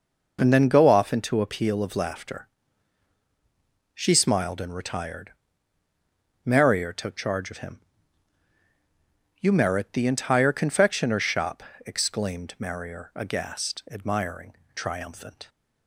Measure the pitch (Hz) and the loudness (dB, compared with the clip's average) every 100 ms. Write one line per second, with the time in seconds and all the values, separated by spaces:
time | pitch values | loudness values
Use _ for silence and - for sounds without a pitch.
0 | _ _ _ - 127 131 135 143 156 101 | _ _ _ 0 4 6 6 8 8 6
1 | - 117 - 113 104 - 110 104 101 101 | 4 -4 -2 -2 -2 -2 -2 0 -4 -4
2 | 85 80 - - - _ _ _ _ _ | -4 -6 -12 -14 -14 _ _ _ _ _
3 | _ _ _ _ _ _ _ _ _ - | _ _ _ _ _ _ _ _ _ -4
4 | - 165 - 101 87 90 90 87 - 90 | 2 2 4 0 -2 -6 -8 -8 -8 -8
5 | 85 82 95 _ _ _ _ _ _ _ | -8 -10 -16 _ _ _ _ _ _ _
6 | _ _ _ _ - 127 147 95 87 - | _ _ _ _ 2 4 6 4 -2 -8
7 | 104 - 110 98 95 - 95 98 _ _ | -10 -8 -6 -4 -6 -14 -14 -16 _ _
8 | _ _ _ _ _ _ _ _ _ _ | _ _ _ _ _ _ _ _ _ _
9 | _ _ _ _ 185 190 98 95 101 127 | _ _ _ _ 2 4 4 0 -2 -2
10 | 123 131 - 127 135 139 151 - 196 - | 0 -2 2 4 4 2 -2 2 2 2
11 | 127 107 - - 85 - - - - - | -2 -2 -2 -2 -4 -8 -20 -18 -10 -4
12 | - 110 101 87 87 - 92 87 87 85 | -4 -2 -4 -6 -12 -10 -8 -8 -10 -12
13 | 87 - 95 95 87 - - - - 104 | -14 -12 -6 -6 -6 -8 -8 -8 -12 -10
14 | 101 104 90 87 90 _ _ - - 87 | -4 -2 -4 -8 -16 _ _ -8 -8 -8
15 | 85 - - _ - _ _ _ | -10 -14 -18 _ -20 _ _ _